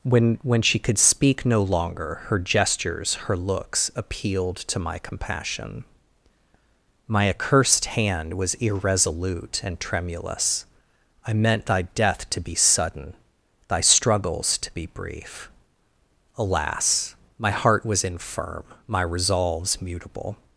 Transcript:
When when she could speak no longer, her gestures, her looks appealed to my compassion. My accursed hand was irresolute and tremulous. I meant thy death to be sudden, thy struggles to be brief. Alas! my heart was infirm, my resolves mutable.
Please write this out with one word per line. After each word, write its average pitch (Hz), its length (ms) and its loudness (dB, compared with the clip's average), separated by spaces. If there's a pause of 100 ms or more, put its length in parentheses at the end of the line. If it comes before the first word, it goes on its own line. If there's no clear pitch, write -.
When 117 380 4
when 117 220 2
she - 160 2
could - 180 0
speak - 480 4
no 117 160 4
longer, 85 640 -2
her 104 120 2
gestures, 90 720 0 (120)
her 101 120 0
looks - 580 -2
appealed 95 640 -2
to - 220 -4
my 85 180 -4
compassion. - 880 -8 (1200)
My 101 220 2
accursed - 560 4
hand 87 480 -2
was 92 220 -2
irresolute 95 1080 0
and 90 160 -6
tremulous. 87 880 -4 (600)
I 113 60 -2
meant 110 340 2
thy 95 160 2
death - 480 0
to - 100 -4
be 85 160 -8
sudden, - 580 2 (540)
thy 85 140 0
struggles - 800 2
to - 140 -8
be 82 120 -6
brief. - 640 -12 (880)
Alas! - 800 -2 (240)
my 104 120 0
heart 107 340 4
was 107 180 0
infirm, 85 600 -6 (240)
my 95 140 0
resolves 90 800 0
mutable. 90 580 -8 (180)